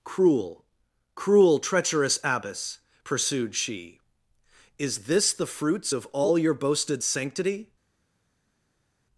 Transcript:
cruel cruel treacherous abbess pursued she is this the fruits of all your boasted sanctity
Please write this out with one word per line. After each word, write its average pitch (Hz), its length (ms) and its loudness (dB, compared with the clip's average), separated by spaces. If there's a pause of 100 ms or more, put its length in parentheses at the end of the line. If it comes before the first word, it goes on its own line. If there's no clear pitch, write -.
cruel 127 600 2 (480)
cruel 185 460 6
treacherous 156 640 0
abbess - 560 -4 (220)
pursued 123 540 -4
she 87 420 -8 (800)
is 123 280 -6
this 180 260 2
the 160 140 -4
fruits - 460 -2
of 123 180 -4
all 160 300 2
your 160 160 2
boasted 139 480 -2
sanctity 185 720 -4 (1500)